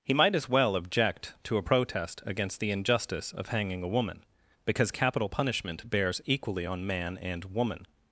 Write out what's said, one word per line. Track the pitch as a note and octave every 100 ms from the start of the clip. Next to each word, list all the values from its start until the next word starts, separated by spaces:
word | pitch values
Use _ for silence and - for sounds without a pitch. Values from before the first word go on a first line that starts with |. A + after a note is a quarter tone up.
He | -
might | C#3 F#3
as | F#3 -
well | B2+ A#2+
object | F#2+ F2 - A2 - - -
to | - A2
a |
protest | F2+ B2+ B2 G2 E2+ -
against | - G2 F#2+ -
the | G#2+
injustice | G2 G2 A#2+ - E2+ -
of | - -
hanging | A2 G2+ F#2
a | F2+
woman, | A#2 G#2 E2+ _ _ _ _
because | - A2 G#2+
capital | - B2+ A#2+ G#2
punishment | - C3+ - F2+ E2 A#2
bears | G#2 F#2+ F2+ -
equally | C3+ - F#2 F2
on | F2+ F#2+
man | F#2 F2 F#2
and | F2+ F2 F#2+
woman. | G2+ A#2+ E2+ - _ _